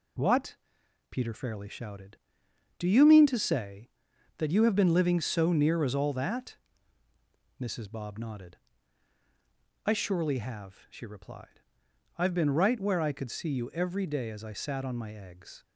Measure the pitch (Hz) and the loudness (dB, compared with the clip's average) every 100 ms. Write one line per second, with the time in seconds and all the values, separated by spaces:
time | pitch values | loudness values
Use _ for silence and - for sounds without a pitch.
0 | _ - 151 262 - - _ _ _ _ | _ -4 0 0 -2 -20 _ _ _ _
1 | _ - 117 110 123 107 101 - 110 98 | _ -4 -4 -4 -8 -8 -10 -10 -10 -10
2 | 98 - _ _ _ _ _ _ 180 214 | -16 -20 _ _ _ _ _ _ 2 8
3 | 302 311 302 233 - 135 101 98 117 _ | 10 10 8 4 0 -2 -2 -14 -20 _
4 | _ _ _ - 151 190 226 196 185 170 | _ _ _ -6 0 4 4 4 4 4
5 | 180 175 - - 165 165 147 165 139 139 | 4 2 0 0 2 4 2 2 0 0
6 | 147 127 147 247 254 - _ _ _ _ | -2 -2 -4 -6 -8 -20 _ _ _ _
7 | _ _ _ _ _ _ 120 - 101 110 | _ _ _ _ _ _ -8 -8 -10 -8
8 | 107 104 113 104 90 - _ _ _ _ | -8 -8 -10 -10 -14 -18 _ _ _ _
9 | _ _ _ _ _ _ _ _ - 220 | _ _ _ _ _ _ _ _ -4 -2
10 | - 185 156 131 107 107 98 - - - | -2 -2 0 -2 -4 -8 -12 -18 -20 -14
11 | 110 101 - 104 - _ _ _ _ _ | -14 -14 -14 -16 -16 _ _ _ _ _
12 | _ - 180 175 151 139 202 247 196 185 | _ -4 -2 2 2 4 2 2 -2 0
13 | 151 139 127 - 160 131 117 165 180 185 | -2 -4 -8 -6 -4 -4 -4 -4 -4 -2
14 | 180 143 113 107 107 104 - 135 131 120 | -2 -4 -4 -8 -10 -8 -6 -4 -4 -6
15 | 110 107 95 90 - - _ | -6 -10 -14 -16 -20 -20 _